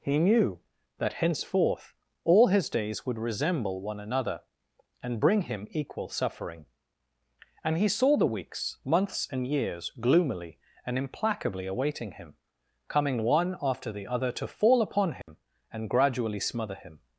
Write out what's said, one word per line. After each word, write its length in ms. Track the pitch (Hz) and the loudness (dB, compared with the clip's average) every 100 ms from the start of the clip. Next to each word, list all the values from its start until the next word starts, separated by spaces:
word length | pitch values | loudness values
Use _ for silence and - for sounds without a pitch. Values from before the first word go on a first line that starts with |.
He 160 | - 147 | 0 2
knew 420 | 175 233 131 90 _ _ _ _ | 4 4 2 -2 _ _ _ _
that 240 | 110 - | -4 0
henceforth, 720 | 170 156 - 190 143 90 - _ _ _ | 0 0 -2 2 2 0 -8 _ _ _
all 240 | 165 190 233 | 4 6 6
his 220 | 196 - | 4 2
days 360 | 117 107 107 | -2 -2 -4
would 140 | - 110 | -4 -2
resemble 640 | 117 107 156 170 98 95 | -2 0 0 0 -2 -4
one 180 | 101 104 | -6 -6
another, 420 | 104 131 110 85 _ _ _ _ _ _ | -4 -2 -2 -6 _ _ _ _ _ _
and 160 | 123 113 | -4 2
bring 240 | 147 214 | 4 2
him 240 | 151 104 104 | 0 -4 -4
equal 380 | 156 - - 92 | -4 -4 -6 -6
suffering. 560 | - 123 - 90 82 73 _ _ _ _ _ _ _ - _ | -2 -4 -4 -8 -8 -16 _ _ _ _ _ _ _ -20 _
And 140 | 160 160 | -2 0
he 100 | 202 | 0
saw 300 | - 269 285 | 2 4 4
the 80 | |
weeks, 540 | 156 107 85 - - - | 4 0 -6 -8 -10 -8
months 440 | 131 165 196 - - | 0 2 2 -4 -6
and 160 | 131 127 | -4 -2
years 460 | 147 107 87 - - | 0 0 -4 -8 -2
gloomily 580 | 120 165 165 92 85 - _ _ - | 4 4 4 -4 -8 -12 _ _ -4
and 100 | 127 | -4
implacably 720 | 135 - 220 214 120 95 95 | -4 -4 -4 -2 -4 -4 -4
awaiting 460 | 98 143 - 107 | -2 -4 -4 -10
him, 220 | - 82 - _ _ _ _ _ | -10 -16 -18 _ _ _ _ _
coming 340 | 147 143 127 | 0 0 0
one 340 | 113 151 180 185 | 2 2 0 -2
after 300 | 139 123 123 | -2 -2 -4
the 140 | 104 98 | -6 -4
other 260 | 123 127 | -2 -2
to 160 | - 113 | -4 -10
fall 320 | - 220 247 | 2 4 4
upon 340 | 220 - 185 | 2 0 -2
him 220 | 139 - 80 _ _ _ | -4 -14 -18 _ _ _
and 200 | 110 110 | -8 -2
gradually 500 | 123 139 127 110 104 | 2 2 2 -4 -4
smother 360 | - 117 107 98 | -6 -6 -6 -8
him. 240 | 82 82 _ | -12 -20 _